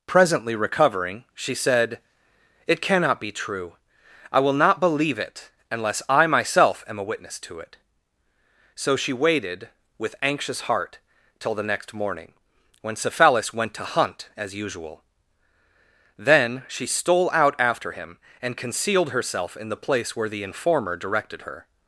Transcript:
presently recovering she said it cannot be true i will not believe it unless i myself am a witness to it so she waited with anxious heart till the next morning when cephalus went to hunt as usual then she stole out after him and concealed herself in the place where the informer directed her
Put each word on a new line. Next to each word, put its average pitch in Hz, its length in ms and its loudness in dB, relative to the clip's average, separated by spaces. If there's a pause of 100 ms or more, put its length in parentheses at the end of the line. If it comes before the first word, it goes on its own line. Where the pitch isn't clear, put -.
presently 156 480 4
recovering 104 760 0
she - 220 -6
said 117 440 0 (680)
it 165 140 0
cannot 175 380 2
be 107 120 -8
true 92 440 -8 (560)
i - 80 4
will 139 140 2
not 160 260 4
believe 151 400 0
it - 320 -10 (180)
unless 110 400 -2
i 147 180 6
myself 131 600 4
am 107 120 -8
a 98 40 -6
witness 98 380 -8
to 82 180 -12
it - 180 -16 (1000)
so 139 200 0
she 135 180 -4
waited 120 560 0 (280)
with 110 240 -4
anxious 139 400 -4
heart - 380 -2 (400)
till 110 160 -4
the 104 80 -4
next 104 300 -4
morning 101 400 -6 (480)
when 110 160 -8
cephalus 127 560 2
went 113 220 -2
to - 80 -10
hunt - 520 -2
as 101 200 -8
usual 87 480 -10 (1160)
then 127 500 4
she - 200 -8
stole 175 460 2
out 147 260 4
after 117 320 0
him 85 280 -14 (220)
and 123 160 -6
concealed 160 540 0
herself 107 460 -4
in 110 120 -10
the 104 80 -4
place 123 400 -2
where 110 120 -2
the 104 140 -6
informer 98 540 0
directed 98 460 -4
her - 260 -14 (180)